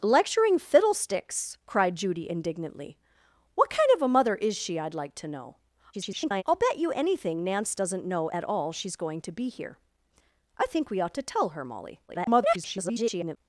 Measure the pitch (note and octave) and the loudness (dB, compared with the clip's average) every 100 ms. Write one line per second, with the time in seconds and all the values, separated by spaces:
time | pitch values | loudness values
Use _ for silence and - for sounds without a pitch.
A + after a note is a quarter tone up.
0 | G#3 C4+ F#4+ - A4 F4+ - D4+ G#4+ G4+ | 6 4 4 2 4 4 6 6 6 0
1 | - F#3 - - - - - G#3+ F#3 E3+ | -2 -4 -4 -8 -8 -12 -2 2 2 0
2 | F#3+ E3+ D#3+ E3+ E3 D#3+ D#3+ - - - | -2 -2 -4 -4 -4 -6 -8 -10 -16 -18
3 | _ _ _ _ _ - C5+ - D5 A4+ | _ _ _ _ _ 0 2 4 6 6
4 | C4 B3+ A#3 G3+ G#3+ G3+ - E3 D#3 D#3 | 6 4 4 2 -2 -2 -4 -4 -4 -6
5 | D3 - D#3 C#3+ A#2+ - _ _ _ G3+ | -8 -10 -10 -10 -12 -18 _ _ _ -10
6 | F#3+ F#3+ D#4 G3 - F4 B4 - E4 - | -8 -6 -2 -2 0 2 2 0 -2 0
7 | E4 F#4+ F#3 E3 F3+ G3 A3 - F#3+ F#3 | 0 0 -2 -2 -2 -2 -2 -4 -2 -2
8 | F3+ F3 D#3+ F3 - G3+ D3+ E3 F#3+ - | -2 -2 -2 -4 -2 -2 -2 -6 -8 -6
9 | D#3+ D#3+ - E3+ B3 - - - _ _ | -6 -6 -8 -6 -6 -6 -12 -14 _ _
10 | _ _ _ _ _ - B4+ D#4+ D4 F#3+ | _ _ _ _ _ -4 -2 0 -2 -2
11 | F3 - - A4 F#4 D3+ C3 G#2+ F#2 - | -2 -4 -4 0 0 -2 -10 -10 -12 -16
12 | _ - F3+ A#3+ - E5+ - F#3+ F3 A#3 | _ -4 4 4 4 0 -2 -6 -4 0
13 | A3+ F3+ E3 D3 | 0 0 -4 -6